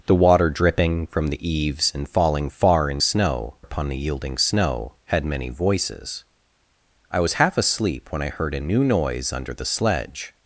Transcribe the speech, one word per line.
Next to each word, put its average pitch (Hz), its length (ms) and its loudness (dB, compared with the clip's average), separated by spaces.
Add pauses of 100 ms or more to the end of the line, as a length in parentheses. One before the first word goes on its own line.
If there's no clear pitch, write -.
The 98 80 6
water 90 340 6
dripping 82 580 2
from 78 200 -2
the 73 200 -4
eaves 76 460 -2
and 71 160 -6
falling 76 400 0
far 80 400 2
and 69 140 -2
snow 67 600 -2
upon - 280 -6
the 67 100 -4
yielding 69 400 -4
snow 65 560 0 (120)
had 78 200 0
many 65 240 -4
voices. 90 720 -4 (880)
I 90 100 0
was 87 140 2
half 170 240 2
asleep 98 520 -2
when 76 120 -4
I 71 80 -4
heard 76 240 -4
a 69 60 -4
new 95 240 2
noise 71 480 0
under 65 200 -6
the - 140 -8
sledge. - 680 -4 (120)